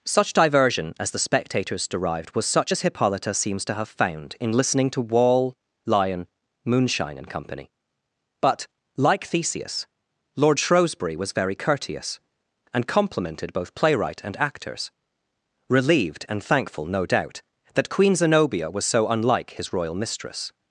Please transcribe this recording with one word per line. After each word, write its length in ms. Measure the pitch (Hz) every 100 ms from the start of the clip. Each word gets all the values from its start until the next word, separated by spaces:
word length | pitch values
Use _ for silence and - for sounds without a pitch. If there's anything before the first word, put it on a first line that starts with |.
Such 300 | - - 202
diversion 600 | - 160 143 131 107 80 -
as 120 | 104
the 80 | 104
spectators 680 | - 135 - 104 95 98 -
derived 480 | 92 87 82 82
was 120 | 113 -
such 260 | 165 -
as 120 | 185
Hippolyta 520 | 175 - 110 98 110
seems 300 | 98 107 98
to 80 | -
have 160 | 107 107
found 480 | - 98 78 71 -
in 140 | 113
listening 360 | 117 131 135 131
to 100 | 135
Wall, 560 | 113 117 123 127 127 - _ _
Lion, 420 | - 104 95 90 87 _ _ _
Moonshine 520 | 117 127 123 - 73 69
and 120 | 64
Company; 400 | 80 71 69 69 _ _ _ _ _ _ _
but, 300 | 143 117 - _ _
like 300 | - 143 196
Theseus, 600 | - 170 160 - - - - _ _ _ _ -
Lord 200 | 151 143
Shrewsbury 600 | - 175 175 - 85 80
was 160 | 98
very 240 | - 95 98
courteous, 640 | - 143 - 71 - - _ _ _ _ _
and 140 | 123 120
complimented 680 | 208 202 - 85 80 85
both 220 | 92 90
playwright 460 | - 160 131 80 78
and 140 | 104 98
actors, 560 | 143 - - - - _ _ _ _ _ _ _ _
relieved 580 | 127 131 165 87 76 -
and 120 | 107
thankful, 440 | - 143 107 -
no 200 | 78 98
doubt, 360 | 90 117 78 - _ _ _
that 140 | - -
Queen 260 | - 196
Zenobia 560 | 175 165 156 151 95 78
was 140 | 98
so 240 | - 117 107
unlike 480 | 113 117 107 78
his 180 | - 90
royal 220 | 95 82
mistress. 580 | 90 113 - - - - _ _